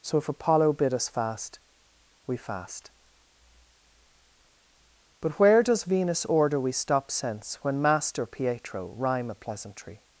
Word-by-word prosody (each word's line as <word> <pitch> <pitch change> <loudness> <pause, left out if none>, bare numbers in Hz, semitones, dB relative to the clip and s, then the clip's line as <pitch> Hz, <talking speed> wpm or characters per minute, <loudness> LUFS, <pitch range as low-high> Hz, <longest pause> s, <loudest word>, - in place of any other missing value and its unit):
So, 155 - -1
if 150 - -2
Apollo 155 +1 +3
bid 140 -2 0
us 125 - +1
fast, 110 -4 -5 0.7
we - - -3
fast: - - -10 2.3
But 160 -1 -4
where 205 +3 +9
does 235 -2 +2
Venus 180 -2 0
order 150 -3 +3
we 130 -1 -1
stop 140 +1 0
sense 110 -5 -4
When 140 0 -2
Master 150 0 +2
Pietro 120 -8 -6
rhyme 130 0 -3
a 110 - -9
pleasantry? 110 -2 -12
140 Hz, 130 wpm, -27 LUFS, 120-155 Hz, 2.3 s, where